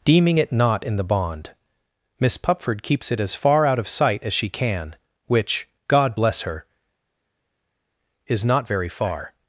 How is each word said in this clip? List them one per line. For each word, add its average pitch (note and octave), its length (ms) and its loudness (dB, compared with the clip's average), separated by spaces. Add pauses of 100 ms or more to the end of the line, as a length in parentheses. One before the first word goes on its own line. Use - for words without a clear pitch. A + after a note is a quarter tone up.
Deeming E3+ 360 4
it D3+ 160 0
not A#2 320 2
in A2 100 -2
the G2 80 -2
bond. F2 480 -4 (720)
Miss B2 160 2
Pupford B2 460 -4
keeps - 280 -4
it A2+ 80 -2
as G2+ 160 -2
far D3+ 320 4
out C3 140 2
of G2 80 -4
sight A#2 340 0
as G#2+ 100 -4
she - 160 -2
can, F2+ 460 -4 (320)
which - 400 0 (220)
(God C#3 280 2
bless A2 280 0
her!) D#2+ 240 -8 (1600)
is G#2+ 160 0
not B2 240 0
very F#2 220 -2
far. F2 420 -6 (160)